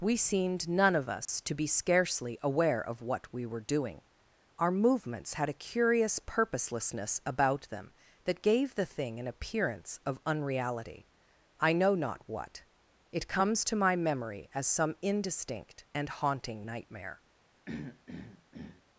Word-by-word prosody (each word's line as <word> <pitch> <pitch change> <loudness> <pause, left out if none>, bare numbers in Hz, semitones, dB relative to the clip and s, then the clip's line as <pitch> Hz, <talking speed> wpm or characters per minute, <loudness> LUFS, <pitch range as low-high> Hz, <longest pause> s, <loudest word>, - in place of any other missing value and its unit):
We 220 +6 +2
seemed 185 -5 +2
none 190 +1 +5
of 145 -5 0
us 115 - -2
to - - -3
be 155 0 -2
scarcely 155 -7 +3
aware 150 +3 +2
of 115 0 -8
what 130 +3 -5
we 125 0 -6
were 115 0 -7
doing; 135 +2 -2 0.6
our 170 +1 +2
movements 200 - +1
had 145 -2 -1
a 145 - -7
curious 235 -2 +3
purposelessness 120 - 0
about 135 +1 +1
them - - -12 0.3
that 180 - -2
gave 245 +5 +3
the 195 -4 -1
thing 120 -6 -6
an 125 - -7
appearance 195 - -4
of 135 -1 -4
unreality 130 -7 -3 0.5
I 160 +1 +5
know 190 +4 +5
not 145 - -3
what; - - -10 0.5
it 165 -2 -4
comes 205 +3 +3
to 225 - +1
my 190 -3 +4
memory 130 - -3
as 135 0 -1
some 155 +3 +5
indistinct 200 -3 -3
and 145 0 -3
haunting 120 -7 -3
nightmare. 115 0 -11
155 Hz, 140 wpm, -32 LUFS, 125-190 Hz, 0.6 s, none